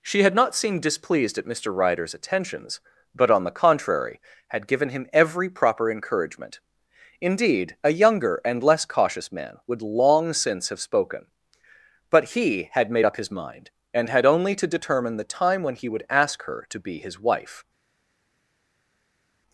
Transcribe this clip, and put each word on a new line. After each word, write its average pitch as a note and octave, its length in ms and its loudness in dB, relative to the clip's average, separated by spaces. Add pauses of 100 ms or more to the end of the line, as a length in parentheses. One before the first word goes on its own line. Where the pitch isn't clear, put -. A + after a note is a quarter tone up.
She G3+ 220 0
had F#3+ 120 4
not A#3+ 200 2
seemed G3 260 -2
displeased D3 560 -2
at G#2 80 -8
Mister A2 260 -8
Ryder's F2+ 440 0
attentions, - 640 -8 (340)
but B2 160 2
on G2+ 140 4
the F2 140 -6
contrary F#2 640 0 (280)
had G#2 200 -8
given C3+ 220 -2
him C3 240 -8
every E3 340 2
proper A#2 440 0
encouragement; F2 680 -6 (640)
indeed, F3 640 0
a D3+ 80 4
younger E3+ 520 2
and A#2+ 200 -2
less D#3 200 4
cautious - 480 0
man C#2+ 260 -10 (100)
would A2+ 160 -6
long C#3+ 500 4
since G2+ 360 -4
have G2 100 -8
spoken. - 480 -2 (840)
But D#3 200 4
he B2+ 420 -2
had A#2 180 0
made A2+ 160 2
up G#2 140 2
his G#2 120 -10
mind, D#2 420 -14 (220)
and A#2 160 -2
had B2 160 2
only F3+ 300 4
to F3+ 160 -4
determine B2+ 460 -2
the G#2+ 80 -6
time F#3 380 -2
when C3 120 -4
he A#2+ 140 -8
would A2 200 -6
ask C#3+ 340 0
her - 260 -10
to - 100 -10
be F2 200 -8
his F#2 200 -12
wife. - 460 -2 (1900)